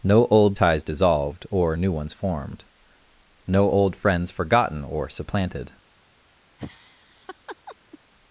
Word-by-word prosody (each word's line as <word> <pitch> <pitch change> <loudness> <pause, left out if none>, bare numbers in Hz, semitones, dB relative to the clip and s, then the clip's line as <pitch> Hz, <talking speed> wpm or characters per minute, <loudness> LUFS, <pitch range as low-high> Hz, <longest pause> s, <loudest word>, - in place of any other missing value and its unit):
No 105 +5 +5
old 105 -2 +5
ties 80 -6 +2
dissolved 75 +1 0
or 85 -5 0
new 95 +4 -1
ones 75 -2 -7
formed? 85 -8 -7 0.8
no 100 +2 +3
old 100 -2 +2
friends 90 -3 0
forgotten 80 -5 0
or 70 - -6
supplanted?" 95 -3 -6
90 Hz, 100 wpm, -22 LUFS, 80-100 Hz, 0.8 s, No